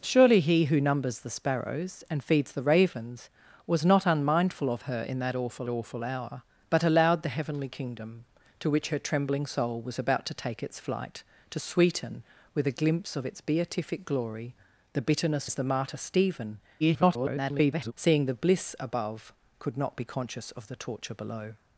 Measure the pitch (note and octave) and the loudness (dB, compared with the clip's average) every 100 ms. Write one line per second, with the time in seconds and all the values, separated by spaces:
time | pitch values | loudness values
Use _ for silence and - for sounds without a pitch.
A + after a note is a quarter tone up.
0 | - B3+ B3+ A3 D3 E3 D3 D3+ C#3+ C#3+ | 4 8 8 8 6 4 4 4 4 2
1 | C3 - A#2 - C#3+ B2+ G#2+ C3 F3+ - | -2 -6 -10 -6 -4 -2 -4 -6 -8 -12
2 | - D3+ - D3+ C3+ - C3 E3+ F#3 A#2+ | -8 -8 2 2 2 -4 2 4 4 0
3 | A#2 A#2+ - _ _ - - E3 E3 G3 | -12 -14 -18 _ _ -20 -2 2 6 6
4 | F#3 D#3 C#3+ D#3+ F3+ - C3+ A#2+ - A#2+ | 4 2 2 2 0 -2 -4 -2 -4 -6
5 | A2+ C3 B2+ B2+ B2 - A#2+ A#2+ A2 A#2+ | -4 -4 -4 -4 -6 -6 -6 -6 -6 -8
6 | A#2+ C3 A#2 C3 _ _ _ D#3+ E3 D#3+ | -6 -6 -8 -12 _ _ _ 2 4 4
7 | E3 E3+ D3+ B2 D#3 D3 C3+ - B2+ A2+ | 4 2 -2 -6 -6 -6 -6 -6 -8 -8
8 | A2 A#2 - _ _ _ D#3 D3+ - D3 | -12 -14 -20 _ _ _ 0 0 0 -4
9 | - D3 C#3 C#3 C#3+ - A#2+ A#2 A#2+ B2 | 0 -2 0 -2 -2 -2 -2 -2 -6 -4
10 | B2 C3 - D3 B2+ A#2 D3 - - A#2 | 0 0 -2 -8 -8 -6 -8 -8 -8 -6
11 | A#2+ - _ _ _ D#3 - - F3 - | -8 -12 _ _ _ -10 -2 4 4 2
12 | A#2+ A#2 - - _ D#3 C#3 B2+ D#3 E3 | -8 -12 -14 -20 _ -2 -2 0 0 0
13 | - C#3+ B2+ - - D#3 E3+ - - E3 | -4 -6 -6 -8 -2 -2 0 -4 -4 -8
14 | F#3 C#3 A2+ A2 A#2+ - _ _ _ C#3+ | -2 -4 -2 -8 -10 -14 _ _ _ -4
15 | A#2+ D3 E3 D3 - - C3 C3 C3 - | 0 0 0 -2 -4 -4 0 0 -2 -8
16 | - F3+ F#3+ - G#2+ G#2+ _ _ D#3 D#3+ | -2 2 2 0 -8 -10 _ _ 2 4
17 | F3+ B2 B2+ C3+ C3+ C#3+ D3 C3 B2+ - | 4 4 -2 -2 -2 2 2 2 -6 0
18 | F3 D3+ C3+ A#2+ E3+ F#3 - - C3 B2 | 4 4 2 0 2 2 0 -10 -4 -4
19 | G#2+ A2 - _ _ _ C#3+ A#2+ C#3 - | -4 -6 -14 _ _ _ -6 -4 -4 -4
20 | A#2 - B2 - - - G#2+ B2+ - A2+ | -6 -6 -6 -8 -12 -14 -14 -10 -8 -8
21 | - A#2 G#2+ A2+ G#2+ G#2+ _ | -10 -10 -8 -8 -10 -14 _